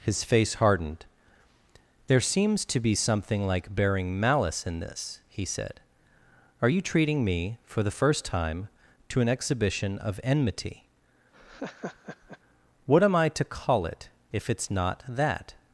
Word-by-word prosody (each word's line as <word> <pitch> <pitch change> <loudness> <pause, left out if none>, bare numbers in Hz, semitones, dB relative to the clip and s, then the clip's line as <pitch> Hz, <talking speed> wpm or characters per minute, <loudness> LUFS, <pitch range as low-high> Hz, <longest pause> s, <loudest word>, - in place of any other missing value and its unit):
His 105 -2 -1
face 115 -3 +3
hardened. 85 -8 +2 1.0
"There 130 -2 +6
seems 200 - +2
to 135 - 0
be 115 -3 +2
something 105 0 0
like 95 +2 -3
bearing 95 -2 0
malice 130 +6 +2
in 85 -2 -5
this," - - -8
he - - -8
said. - - -6 0.8
"Are 120 - +5
you 190 +10 +2
treating 150 -6 +2
me, 95 +3 -2
for 110 - -2
the 105 - -1
first 140 +7 +2
time, 85 +2 -4 0.4
to 130 - -1
an 120 - +2
exhibition 105 -5 -1
of 105 -3 -6
enmity? 135 0 -1 2.0
What 160 +8 +7
am 205 -3 +6
I 165 -2 +5
to - - -1
call - - 0
it, - - -12 0.2
if - - -3
it's - - -3
not 90 -2 -2
that?" 140 +4 -2
110 Hz, 145 wpm, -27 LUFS, 95-135 Hz, 2.0 s, What